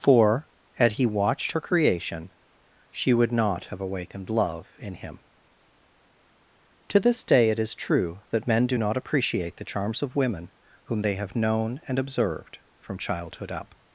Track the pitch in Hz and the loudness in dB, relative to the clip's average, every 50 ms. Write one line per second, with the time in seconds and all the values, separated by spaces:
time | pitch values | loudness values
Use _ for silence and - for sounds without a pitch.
0 | - 147 131 120 110 104 110 139 - _ _ _ _ _ _ - 123 117 107 135 | 8 8 8 8 8 6 4 0 -2 _ _ _ _ _ _ 2 2 2 4 2
1 | 131 113 107 104 101 107 135 - - - - 160 - - 180 170 156 120 92 87 | 0 0 2 2 2 0 0 0 -4 -4 -4 -4 -2 0 0 4 4 4 2 2
2 | - - 85 82 80 - _ _ _ _ _ _ _ _ _ _ _ _ - - | -4 -8 -8 -8 -10 -12 _ _ _ _ _ _ _ _ _ _ _ _ -12 -4
3 | - 135 120 117 120 113 120 117 110 104 90 - - - 101 95 98 95 95 92 | 0 2 4 4 2 2 2 0 2 0 0 -4 -6 -10 -8 -6 -6 -6 -4 -6
4 | 90 - - 101 95 101 110 113 101 85 82 80 78 - _ - 123 101 92 - | -8 -8 -10 -10 -6 -2 0 0 0 0 -2 -8 -12 -16 _ -14 -12 -12 -10 -10
5 | - 82 73 - _ _ _ _ _ _ _ _ _ _ _ _ _ _ _ _ | -12 -14 -14 -16 _ _ _ _ _ _ _ _ _ _ _ _ _ _ _ _
6 | _ _ _ _ _ _ _ _ _ _ _ _ _ _ _ _ _ _ - 196 | _ _ _ _ _ _ _ _ _ _ _ _ _ _ _ _ _ _ 0 2
7 | 190 240 233 - - - 143 127 117 110 110 110 110 107 - - - - - 123 | 4 4 0 0 2 4 4 4 6 4 2 0 -2 -2 -4 -6 -2 0 2 2
8 | 92 85 85 98 _ _ - 113 - 123 113 113 123 123 131 120 110 104 101 127 | 2 0 -4 -10 _ _ -4 -2 0 2 2 2 2 2 0 0 0 0 -2 -4
9 | - - - 143 117 - - 104 85 85 - - - - - 101 98 107 110 - | -4 -2 -2 -2 0 0 -2 -4 -4 -6 -8 -10 -14 -8 -6 -4 -4 -2 -2 -4
10 | 147 127 131 143 135 123 101 82 87 - _ _ _ _ - _ _ - 120 107 | -4 -2 0 0 0 0 -2 -6 -10 -14 _ _ _ _ -20 _ _ -4 -4 0
11 | 101 104 98 95 101 92 - 117 113 110 110 110 110 113 123 - - - 127 131 | 0 0 0 -2 -6 -4 -2 0 2 2 2 0 0 -2 -6 -8 -6 -4 -2 -2
12 | 131 139 - - 113 92 80 - - - - - _ _ _ _ - - 98 92 | -2 -2 0 0 0 0 0 -4 -8 -14 -20 -20 _ _ _ _ -10 -10 -8 -6
13 | - - 92 85 87 85 - - 101 92 92 - - _ - _ _ _ | -4 -4 -4 -4 -6 -10 -10 -12 -10 -8 -8 -10 -10 _ -18 _ _ _